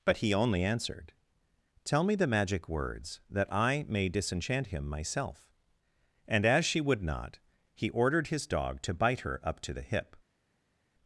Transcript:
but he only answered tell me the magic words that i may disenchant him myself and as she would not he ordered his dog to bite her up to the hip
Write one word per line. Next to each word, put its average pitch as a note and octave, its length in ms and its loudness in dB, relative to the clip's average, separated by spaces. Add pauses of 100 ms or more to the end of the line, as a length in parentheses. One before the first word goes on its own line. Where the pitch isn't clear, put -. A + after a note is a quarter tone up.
but - 140 2
he G#2+ 160 2
only G2 300 4
answered G#2 500 -4 (720)
tell D3 200 2
me G#3 120 2
the F#3+ 100 2
magic G2+ 420 2
words B1+ 640 -6
that G2 240 2
i B2 340 2
may G2 220 2
disenchant G2+ 580 -2
him C#2+ 200 -4
myself D#2 640 -6 (720)
and G#2+ 200 2
as C#3+ 200 6
she - 140 0
would C3+ 240 2
not B1+ 380 -6 (340)
he A2 140 -2
ordered C#3 400 0
his D3+ 180 -6
dog C2+ 360 -4
to F2 120 -4
bite A#2+ 260 0
her C2+ 220 -6
up D#2+ 200 -2
to - 100 -8
the B1+ 100 -8
hip - 320 -4 (920)